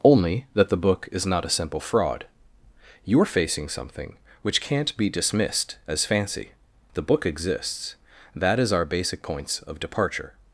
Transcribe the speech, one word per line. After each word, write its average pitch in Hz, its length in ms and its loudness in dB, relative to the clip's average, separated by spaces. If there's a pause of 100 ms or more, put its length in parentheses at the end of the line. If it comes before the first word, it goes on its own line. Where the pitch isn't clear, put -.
"Only 107 500 6
that 101 160 4
the 101 80 2
book 92 340 0
is 92 140 -4
not 92 200 0
a 80 40 -8
simple 78 300 -4
fraud. 78 460 -2 (800)
You're 131 200 4
facing 78 440 -2
something - 460 -10 (260)
which - 200 0
can't 147 360 -2
be 104 120 2
dismissed - 680 -2 (100)
as 78 180 -2
fancy. 104 480 -4 (400)
The 87 80 -4
book - 240 0
exists. 82 720 -4 (400)
That 107 240 2
is 113 140 2
our 85 120 2
basic 87 380 -4
points - 420 -6
of 78 160 -12
departure." - 540 -4 (200)